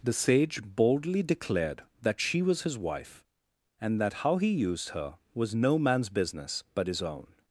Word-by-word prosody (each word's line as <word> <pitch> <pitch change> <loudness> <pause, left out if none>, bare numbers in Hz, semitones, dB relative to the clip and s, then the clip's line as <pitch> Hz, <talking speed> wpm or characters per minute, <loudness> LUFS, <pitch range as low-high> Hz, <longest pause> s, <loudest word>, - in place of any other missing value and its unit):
The 120 -1 +1
sage 135 +2 +3
boldly 135 - +2
declared 95 - -1 0.2
that - - 0
she 170 - +2
was 180 -2 +2
his 165 -5 -2
wife 110 - -7 0.6
and 110 0 -1
that 105 0 -1
how 175 - +4
he 210 +3 +2
used 90 - -1
her 70 +3 -7 0.2
was 115 -2 -2
no 130 +7 +4
man's 125 -6 +2
business 80 -7 -3
but 95 - -1
his 90 0 -2
own. 80 -3 -9
115 Hz, 175 wpm, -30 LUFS, 95-155 Hz, 0.6 s, how